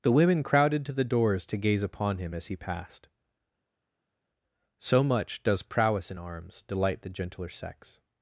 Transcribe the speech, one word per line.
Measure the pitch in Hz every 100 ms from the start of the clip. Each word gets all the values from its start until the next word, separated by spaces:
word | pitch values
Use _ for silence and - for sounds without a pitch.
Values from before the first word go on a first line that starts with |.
The | 131
women | 127 175 170
crowded | 139 143 147 147 139
to |
the | 135
doors | 123 120 113 98
to | - 104
gaze | 104 101
upon | 101 - 104 95
him | 85
as | 85 -
he |
passed, | 95 - 85 - - _ _ _ _ _ _ _ _ _ _ _ _ _ _ _ _ _ _
so | - 131
much | 139 120 101 -
does | - 98
prowess | - - 110 104 -
in | 87
arms | 87 82 85 -
delight | - 95 95 85
the | 98
gentler | 92 90 - 87
sex. | - 85 - - - _ _